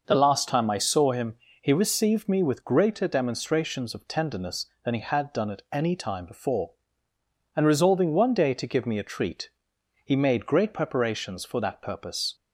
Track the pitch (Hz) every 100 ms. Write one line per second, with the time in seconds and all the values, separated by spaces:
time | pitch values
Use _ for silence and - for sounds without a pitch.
0 | - 135 143 139 - 127 113 101 - 151
1 | 143 123 117 107 _ _ - 143 208 -
2 | 214 214 - 190 160 117 - 127 208 208
3 | 180 147 123 117 - 160 156 - 120 -
4 | - - 160 117 92 - - _ - 117
5 | - 147 143 127 107 101 _ 147 165 180
6 | - 95 85 - - 117 85 _ _ _
7 | _ _ _ _ _ - 151 147 180 190
8 | 175 156 247 220 147 127 127 135 117 107
9 | - - 98 - - _ _ _ _ _
10 | - 135 139 117 - 151 214 - 156 131
11 | 117 107 - 90 - 123 101 - - 95
12 | 90 - - - _